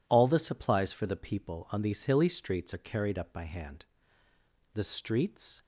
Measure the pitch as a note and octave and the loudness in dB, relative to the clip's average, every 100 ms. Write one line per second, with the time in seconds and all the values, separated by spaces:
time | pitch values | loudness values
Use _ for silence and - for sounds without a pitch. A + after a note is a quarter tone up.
0 | _ A#2+ B2+ D#3+ - - - G2+ F#2+ - | _ 6 8 4 0 -4 2 2 2 -4
1 | G2 F#2+ - G2+ - E2+ - G#2+ G#2 G2+ | -4 -4 -4 -6 -6 -10 -6 -4 -2 -2
2 | - C3+ E3+ - - F2+ - F2+ - A2 | 2 4 4 0 -4 -4 -4 -12 -6 -2
3 | G#2 F2+ E2 E2+ D#2+ F2 D2 C#2+ - _ | -2 -2 -6 -10 -10 -10 -10 -14 -20 _
4 | _ _ _ _ _ _ _ G#2+ G2+ - | _ _ _ _ _ _ _ -6 -6 -6
5 | - A2+ G3 - - - | -2 0 0 -4 -14 -12